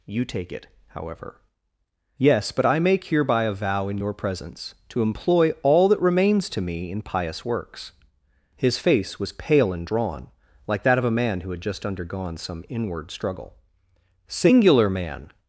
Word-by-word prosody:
"You 115 +5 -3
take 90 -7 -8
it, - - -11 0.2
however." - - -12 0.8
"Yes, - - +3
but - - -1
I 155 - +4
make 185 +2 +2
hereby 130 -7 +1
a 110 -2 -1
vow 100 -1 -3
in 100 0 -5
your 100 +1 -4
presence, 100 -2 -8
to 120 - -2
employ 160 - +2
all 160 +7 +6
that 210 - +4
remains 185 +2 +3
to 110 - -4
me 85 0 -6
in 105 +4 -7
pious 90 -6 -5
works." - - -6 0.6
His 125 -1 0
face 100 -5 +1
was 100 -1 -5
pale 135 - +2
and 85 -1 -8
drawn, 110 -5 -4 0.4
like 105 -1 -3
that 125 -1 +5
of 125 - -2
a 115 -1 +1
man 115 -7 -1
who 95 - -9
had 90 -1 -8
just 100 +1 -6
undergone 90 -3 -7
some 85 0 -9
inward 100 -10 -6
struggle. - - -7 0.7
"Singular 180 - +6
man!" 95 -3 -6
105 Hz, 170 wpm, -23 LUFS, 95-135 Hz, 0.8 s, all